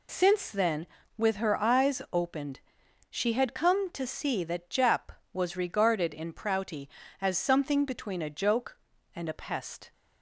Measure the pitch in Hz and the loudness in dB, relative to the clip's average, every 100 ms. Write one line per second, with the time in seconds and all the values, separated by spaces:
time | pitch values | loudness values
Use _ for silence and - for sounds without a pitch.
0 | - - 381 415 - 196 180 151 175 - | -14 2 4 4 0 0 2 0 -4 -16
1 | _ - 220 196 220 208 220 254 269 262 | _ 0 0 2 0 2 4 4 4 0
2 | - 175 175 156 147 135 _ _ _ _ | -2 -2 -2 -4 -8 -8 _ _ _ _
3 | _ - 240 226 262 - 339 392 381 - | _ -2 0 2 0 2 2 2 0 -4
4 | 254 - 285 233 165 175 _ - 254 156 | -6 -4 -2 -2 -2 -4 _ 2 2 2
5 | - - _ 185 180 180 180 208 226 214 | -2 -20 _ -4 -2 -2 -2 2 2 2
6 | 170 156 165 156 214 190 190 147 139 - | -2 -2 -10 -6 -4 -2 -4 -10 -10 -16
7 | - - 190 180 - 269 269 285 269 254 | -20 -4 -2 -2 2 2 2 0 0 -4
8 | - 180 151 151 202 226 247 - _ _ | -6 -4 -6 0 2 2 -2 -20 _ _
9 | _ - 165 - - 156 - - - _ | _ -8 -6 -8 -6 -6 -6 -16 -18 _
10 | _ _ | _ _